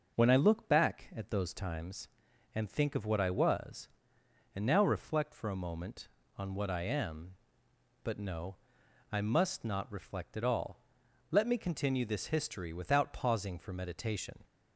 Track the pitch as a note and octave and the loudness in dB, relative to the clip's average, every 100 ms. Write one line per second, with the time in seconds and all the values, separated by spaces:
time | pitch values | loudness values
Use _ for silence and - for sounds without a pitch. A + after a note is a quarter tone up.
0 | _ - A#2+ C3 F3 A3 - D3 C#3 - | _ 4 6 8 6 4 4 4 4 0
1 | - - G#2 G#2 F2+ - F#2+ D#2+ E2+ G2+ | -10 -8 -2 0 0 -4 -4 -4 -6 -10
2 | - _ _ _ _ A2 G#2+ - D3 A#2+ | -14 _ _ _ _ -4 -2 0 0 0
3 | G#2 G#2 F#2 F#2+ E3 G2 - - - _ | 0 2 2 2 2 0 -4 -14 -16 _
4 | _ _ _ _ _ G2 G#2+ E3+ F#3+ G#2 | _ _ _ _ _ -4 2 4 4 2
5 | - D#3 - - G#2+ F#2+ F2 E2 F2+ - | 0 -2 -2 -6 -4 -2 -4 -4 -6 -10
6 | - _ _ - G2 F#2+ G2 F2+ F2 C#3+ | -18 _ _ -8 -6 -2 -2 -2 0 -2
7 | F#2+ D#2 F2 F#2 _ _ _ _ _ _ | -2 -6 -12 -16 _ _ _ _ _ _
8 | A#2 G#2 G2+ E2 F2 F#2 _ _ _ _ | -6 -4 -4 -4 -6 -10 _ _ _ _
9 | _ G#2 G#2+ C3 F#3 - A2+ G2 G#2 G2+ | _ -2 2 2 2 -2 -2 -2 -4 -10
10 | - F#2+ - A2 A#2+ G#2+ - - _ _ | -6 -8 -6 -2 0 0 -2 -10 _ _
11 | _ _ _ F3 A#3 A#3+ F3 D#3 C#3 C3 | _ _ _ 2 2 0 -2 -2 0 0
12 | A2 G#2+ - D#3+ - - E2+ E2 F2 C#3+ | 0 -2 0 -2 -2 -6 -6 -6 2 2
13 | - - B2 A2+ F#2+ F2 - F2+ F2+ E2+ | 2 -2 0 0 -2 -6 -6 -6 -6 -4
14 | A2+ G#2 - - - _ _ | -4 -4 -6 -14 -20 _ _